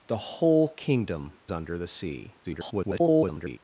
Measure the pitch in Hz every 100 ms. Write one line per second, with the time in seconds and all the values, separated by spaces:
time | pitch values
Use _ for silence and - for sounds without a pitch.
0 | - - - - 165 160 156 - - 131
1 | 98 82 71 - - 85 80 85 85 -
2 | 90 67 - _ - 80 - 101 95 95
3 | 165 160 95 78 80 57